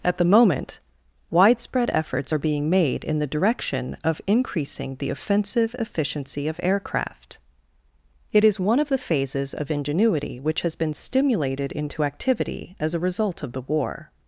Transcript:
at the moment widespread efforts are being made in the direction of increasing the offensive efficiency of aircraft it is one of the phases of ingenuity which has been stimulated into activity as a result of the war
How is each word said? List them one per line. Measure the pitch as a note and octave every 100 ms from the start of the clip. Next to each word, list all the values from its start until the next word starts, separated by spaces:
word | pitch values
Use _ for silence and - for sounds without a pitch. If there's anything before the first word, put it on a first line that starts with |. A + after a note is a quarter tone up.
at | F3 -
the |
moment | F3 G#3 A3+ C#3+ - - _ _ _ _ _
widespread | E3+ G3+ A#3+ - B3+ A#3+
efforts | D#3 D#3 B2 C#3
are | D#3
being | D#3 D3 D3+
made | F#3 D3+ B2+
in | - D3+
the | D3
direction | D3+ F#3+ A#3+ - B2+ B2+ C3+
of | D#3+ D#3 -
increasing | A3+ B3+ F3 C#3 - C3
the | C3 C#3
offensive | - - G3+ G3 A#3 A3+ -
efficiency | A3 - D3 D3 C#3 - C#3+
of | D#3
aircraft | F3+ G3 - B2 - - - - _ _ _ _ _ _ _ _ _
it | G#3+
is | G#3+ G3+
one | F#3 B3+
of | D4+
the | C4+
phases | - D3 C3+ C#3 C#3
of | - C#3+
ingenuity | D3 D3 D#3 A3+ E3 - B2
which | C#3+ -
has | E3+
been | - D#3
stimulated | D3 - C4 C#4+ G#3 C#3 C3+ C#3
into | - D3 -
activity | D3 - - B3 D3+ C3 E3 -
as | D#3
a | E3
result | F3+ F3+ G#3+ -
of | B2
the | B2+
war | C3 D#3 A#2 - D#3 _